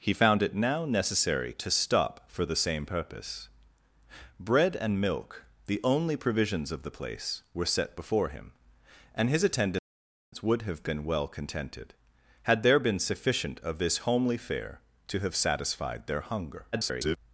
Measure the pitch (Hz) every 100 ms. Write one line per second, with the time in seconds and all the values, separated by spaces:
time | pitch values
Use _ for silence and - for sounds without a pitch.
0 | - 190 113 104 101 95 120 151 160 107
1 | - 101 90 69 62 - - - - 110
2 | 67 - - - 80 80 87 78 73 87
3 | 80 - - - - - - _ _ _
4 | - - - - 92 127 180 - 110 98
5 | 98 71 - - - _ - 101 127 143
6 | 165 143 127 110 104 95 71 76 71 -
7 | 64 52 - - _ 85 87 - 80 -
8 | - 107 80 62 50 _ - - - -
9 | - - 117 143 202 - 98 90 _ _
10 | _ _ _ - 107 117 107 78 - 76
11 | 76 80 69 - 71 80 67 - - -
12 | _ _ _ _ - 113 120 143 123 95
13 | - 98 135 123 76 64 80 80 87 -
14 | - 123 127 120 - 67 52 - _ _
15 | - 95 95 - - 73 71 - 67 58
16 | - 73 - 110 80 - - - - 64
17 | 147 165 -